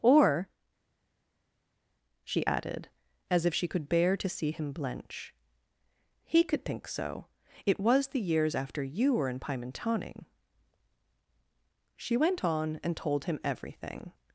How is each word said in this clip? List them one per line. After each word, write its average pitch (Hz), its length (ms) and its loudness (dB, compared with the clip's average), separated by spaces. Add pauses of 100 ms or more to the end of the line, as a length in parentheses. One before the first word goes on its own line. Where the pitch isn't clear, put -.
Or," 202 480 6 (1700)
she - 240 -2
added, - 440 -4 (420)
as 175 140 2
if 170 80 2
she - 140 -2
could 156 220 -4
bear 175 280 2
to 190 120 -4
see - 220 -2
him 151 200 -4
blench, - 640 -8 (920)
"he 339 200 4
could - 220 -2
think - 220 -4
so. - 400 -6 (380)
It 202 140 2
was 247 300 2
the 262 120 -2
years 156 340 2
after 135 280 -4
you 190 300 0
were 147 160 2
in 127 100 -4
Pymantoning." 131 840 -4 (1700)
She - 220 -2
went 339 260 2
on 156 400 0
and 170 140 -2
told 147 280 -2
him - 180 -2
everything. - 680 -8 (220)